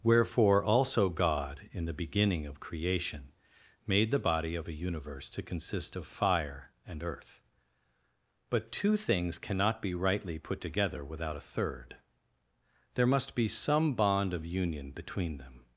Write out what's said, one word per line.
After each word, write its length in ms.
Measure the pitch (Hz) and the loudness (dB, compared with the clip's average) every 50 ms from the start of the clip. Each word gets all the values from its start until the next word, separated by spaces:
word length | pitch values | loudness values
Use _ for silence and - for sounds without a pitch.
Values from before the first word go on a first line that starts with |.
| - | 6
Wherefore 600 | 113 117 117 113 - - 123 110 101 98 101 - | 6 6 6 4 4 4 4 6 6 6 6 4
also 460 | 98 110 123 - - - 117 101 92 | 4 4 4 4 2 2 2 2 2
God 600 | 85 85 92 82 78 73 69 69 71 - - - | 2 2 2 2 2 0 -2 -6 -8 -12 -14 -10
in 140 | - 98 82 | -6 -4 -4
the 80 | 82 78 | -4 -4
beginning 520 | 76 87 76 - 101 104 101 90 80 76 | -4 -6 -2 2 2 2 4 2 0 -4
of 140 | 73 71 - | -6 -10 -12
creation 720 | - - 85 80 80 90 92 90 - - - 71 69 67 _ _ _ _ _ _ - _ _ _ _ | -10 -10 -6 -4 -2 0 0 0 -2 -4 -8 -10 -14 -16 _ _ _ _ _ _ -20 _ _ _ _
made 240 | - 98 101 110 110 | 2 2 4 4 4
the 100 | 127 131 | 0 0
body 360 | 98 90 82 80 80 82 85 | 2 2 0 2 0 -2 -4
of 120 | 85 82 | -4 -6
a 60 | 87 80 | -6 -6
universe 560 | 76 87 90 85 78 71 73 71 67 - - | -4 -4 -4 -4 -4 -6 -8 -10 -10 -12 -8
to 120 | - - 90 | -8 -10 -6
consist 520 | - 92 82 - - - 92 85 - - | -4 -6 -6 -4 -4 -4 -4 -4 -4 -6
of 120 | 92 80 | -8 -8
fire 680 | - - - 107 98 90 82 76 71 71 69 - - _ _ _ | -10 -4 0 2 2 2 2 0 -4 -8 -12 -16 -18 _ _ _
and 180 | - 85 78 85 | -10 -8 -6 -4
earth. 380 | 85 73 - - - - - _ _ _ _ _ _ _ _ _ _ _ _ _ _ _ _ _ _ _ _ _ _ | -6 -6 -8 -14 -20 -20 -20 _ _ _ _ _ _ _ _ _ _ _ _ _ _ _ _ _ _ _ _ _ _
But 240 | - 113 - - | 0 0 0 -2
two 240 | - - - 208 214 | -6 0 2 2 2
things 420 | 208 - - 104 90 87 87 82 - | 2 2 2 2 2 2 -2 -4 -6
cannot 440 | - - 98 92 98 107 110 - | -4 -4 0 2 2 2 2 0
be 120 | - 95 90 | -4 -4 -2
rightly 440 | 85 92 95 98 101 - 92 80 78 | 2 2 2 2 2 -2 -4 -6 -6
put 240 | - - 95 - | -4 -6 -6 -4
together 440 | - 82 80 101 101 90 80 73 71 | -4 -4 0 0 0 0 -2 -6 -8
without 320 | 71 78 76 82 78 76 | -8 -6 -4 -4 -4 -4
a 40 | 73 | -6
third; 560 | - - - 120 101 80 65 64 - - - - _ _ _ _ _ _ _ _ _ _ _ _ _ _ _ _ _ _ _ | -10 -8 -4 -4 -4 -2 -4 -8 -14 -16 -20 -20 _ _ _ _ _ _ _ _ _ _ _ _ _ _ _ _ _ _ _
there 120 | - 123 | 2 4
must 280 | 123 135 135 - - - | 4 4 2 0 0 0
be 140 | 127 117 | 0 0
some 460 | 104 - - - - 147 156 160 156 123 | 0 0 -2 0 2 2 4 2 2 2
bond 400 | 104 107 101 98 98 101 95 87 | 2 2 4 4 2 2 0 -2
of 120 | 82 78 | -2 -4
union 460 | 82 87 95 92 85 80 73 69 69 | -2 -2 0 0 0 -2 -4 -8 -8
between 460 | 67 - - - - 104 90 82 76 | -10 -10 -12 -6 -4 -2 -2 -2 -4
them. 280 | 69 65 65 - - - _ _ | -6 -10 -14 -16 -20 -20 _ _